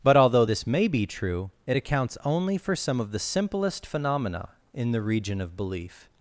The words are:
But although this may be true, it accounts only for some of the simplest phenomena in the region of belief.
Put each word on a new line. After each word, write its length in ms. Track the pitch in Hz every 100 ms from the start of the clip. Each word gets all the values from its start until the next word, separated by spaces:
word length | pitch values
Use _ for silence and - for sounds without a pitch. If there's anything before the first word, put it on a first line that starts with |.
But 140 | 135 139
although 280 | 127 120
this 220 | 113 107
may 220 | - 143 220
be 180 | 135
true, 460 | 104 - 95 87 95 _ -
it 100 |
accounts 420 | 131 - 143 127 -
only 340 | 143 165 185 190
for 180 | -
some 260 | 180 - 127
of 100 | 107
the 80 | 107
simplest 680 | - 190 202 196 196 - -
phenomena 600 | 156 143 143 110 85 90 _ _
in 180 | - 120
the 100 | 117
region 400 | 107 110 101 98
of 160 | 90 90
belief. 520 | 95 92 87 - - _